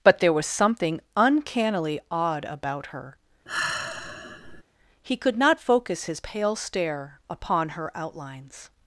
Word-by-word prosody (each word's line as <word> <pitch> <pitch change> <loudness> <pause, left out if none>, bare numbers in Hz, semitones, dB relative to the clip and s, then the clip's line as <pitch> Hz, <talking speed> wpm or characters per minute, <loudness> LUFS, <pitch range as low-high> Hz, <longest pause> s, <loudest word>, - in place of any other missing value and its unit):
But 195 -2 +9
there 175 -2 +6
was 155 0 0
something 195 -7 +2 0.2
uncannily 220 - +2
odd 165 -3 -1
about 140 -1 -6
her. - - -14 1.8
He 260 - -2
could 250 -1 0
not 310 +4 +6
focus 245 - +1
his 160 -2 -6
pale 210 +2 -2
stare 150 -9 -4
upon 165 -4 -1
her 155 +1 -8
outlines. 135 -4 -11
170 Hz, 120 wpm, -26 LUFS, 155-220 Hz, 1.8 s, But